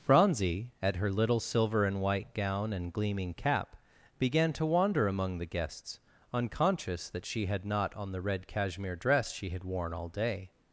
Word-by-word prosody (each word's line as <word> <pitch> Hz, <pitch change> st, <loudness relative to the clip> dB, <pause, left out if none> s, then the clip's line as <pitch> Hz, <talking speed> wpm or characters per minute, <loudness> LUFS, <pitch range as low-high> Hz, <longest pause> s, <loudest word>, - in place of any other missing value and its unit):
Phronsie, 120 Hz, -, +5 dB
at 95 Hz, 0 st, +2 dB
her 100 Hz, +3 st, 0 dB
little 110 Hz, +4 st, +3 dB
silver 110 Hz, -2 st, +2 dB
and 100 Hz, 0 st, -1 dB
white 100 Hz, 0 st, 0 dB
gown 100 Hz, +1 st, -1 dB
and 90 Hz, -2 st, -4 dB
gleaming 100 Hz, -2 st, -2 dB
cap, -, -, 0 dB, 0.4 s
began 160 Hz, +5 st, +3 dB
to 160 Hz, -, -1 dB
wander 175 Hz, -, +4 dB
among 95 Hz, -2 st, -1 dB
the 85 Hz, -, -5 dB
guests, 80 Hz, -3 st, -6 dB, 0.3 s
unconscious 120 Hz, -, 0 dB
that 90 Hz, -, -7 dB
she 110 Hz, -4 st, -2 dB
had 100 Hz, 0 st, -2 dB
not 105 Hz, -1 st, 0 dB
on 100 Hz, -2 st, -7 dB
the 95 Hz, -, -4 dB
red 95 Hz, -1 st, -2 dB
cashmere 95 Hz, -2 st, -3 dB
dress 130 Hz, +5 st, +3 dB
she 95 Hz, -, -6 dB
had 90 Hz, +1 st, -7 dB
worn 90 Hz, -3 st, -3 dB
all 85 Hz, 0 st, -6 dB
day. 100 Hz, 0 st, -3 dB
100 Hz, 180 wpm, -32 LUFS, 95-115 Hz, 0.4 s, Phronsie